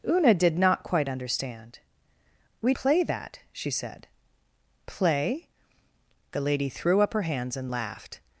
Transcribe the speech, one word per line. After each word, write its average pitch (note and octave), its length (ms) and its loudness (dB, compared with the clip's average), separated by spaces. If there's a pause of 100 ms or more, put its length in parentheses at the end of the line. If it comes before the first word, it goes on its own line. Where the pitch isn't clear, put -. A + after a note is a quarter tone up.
Una D#4+ 260 6
did E3 240 4
not F#3 240 2
quite D3+ 260 0
understand. B2 720 -8 (800)
'We B3+ 120 2
play D#4 300 2
that,' - 360 -6 (120)
she - 180 -6
said. - 360 -8 (800)
'Play?' F3 640 0 (840)
The C#3+ 80 -2
lady C#3 300 0
threw F#3+ 320 2
up G3+ 100 2
her G#3+ 100 0
hands B2+ 320 -2
and C3 160 -6
laughed. A#2 520 -8 (200)